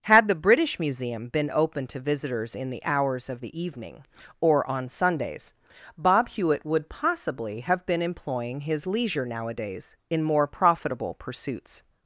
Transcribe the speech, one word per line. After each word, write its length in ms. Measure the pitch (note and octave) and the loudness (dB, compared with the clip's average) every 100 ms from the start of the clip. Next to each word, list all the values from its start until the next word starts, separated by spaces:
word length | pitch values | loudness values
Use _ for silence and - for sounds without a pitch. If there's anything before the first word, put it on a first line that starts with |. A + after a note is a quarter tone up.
Had 220 | - A3 G#3+ | 8 8 8
the 80 | |
British 440 | E3+ E3+ C4 D#4+ - | 2 4 4 4 0
Museum 480 | D#3 B2+ B2 A#2 B2 | -2 -2 -4 -4 -2
been 240 | D3+ D3 | -2 0
open 340 | - D#3+ D3 C3 | 2 0 0 -6
to 120 | C3 | -4
visitors 560 | C3 D3 D3 A#2+ A#2 | -2 0 0 -2 -2
in 160 | G#2 C3 | -4 -4
the 120 | B2+ | -4
hours 460 | - C#3+ C#3 B2+ - | -2 0 0 -2 -4
of 100 | B2 | -6
the 160 | B2 D#3+ | -8 -6
evening, 460 | F3 B2 F#2 A#1+ - - - _ | -6 -8 -14 -14 -20 -20 -20 _
or 280 | E3 D3 - | 4 4 2
on 220 | C3 B2+ | -4 -2
Sundays, 640 | - F3+ D#3+ G2+ D2+ - _ _ - - | 0 2 0 -4 -6 -10 _ _ -20 -20
Bob 340 | - E3+ G3 A#3 | -2 4 4 2
Hewitt 360 | - E3+ D3 | -2 2 0
would 240 | D3+ D#3 D#3 | 2 -2 -2
possibly 720 | - D#4 E4+ - C3 A2+ A2 | -2 -2 0 -4 -4 -6 -6
have 240 | B2 F3+ | 0 0
been 160 | - E3+ | 0 -2
employing 600 | E3+ F3 - B2 A#2+ C3+ | -2 -4 -4 -4 -4 -6
his 260 | D3 D#3 F#3 | -4 -4 -2
leisure 400 | A3 A#3 D#3 A#2+ | -2 0 -2 -4
nowadays 680 | A#2 A2+ A2+ G#2 F#2+ - - _ | -4 -6 -6 -6 -6 -8 -10 _
in 140 | D#3+ | -2
more 240 | D#3 D3+ D3 | 2 2 2
profitable 680 | - F3+ E3 - A#2+ F#2+ | 4 4 4 -2 -4 -6
pursuits. 680 | - - B2 - A#2+ - - _ _ | -6 -8 -6 -4 -6 -4 -4 _ _